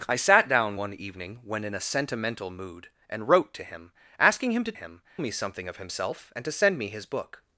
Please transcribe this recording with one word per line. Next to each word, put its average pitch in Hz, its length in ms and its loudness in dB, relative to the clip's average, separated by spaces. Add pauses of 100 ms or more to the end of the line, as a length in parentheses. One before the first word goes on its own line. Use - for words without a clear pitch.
I 123 60 4
sat 196 340 6
down 110 300 4
one 101 180 -4
evening 95 480 -12
when 107 220 -4
in 101 100 -4
a 95 60 -4
sentimental 117 720 -4
mood, 90 340 -12 (240)
and 107 160 -6
wrote 165 280 4
to 92 100 -12
him, 85 260 -16 (260)
asking 233 360 4
him 233 100 0
to 220 120 -4
him 85 260 -14 (200)
me 131 100 -2
something 95 380 -6
of 87 80 -8
himself - 580 -6
and 123 120 -8
to 156 60 -2
send 196 260 4
me 107 100 -4
his 104 160 -10
book. - 400 -8 (140)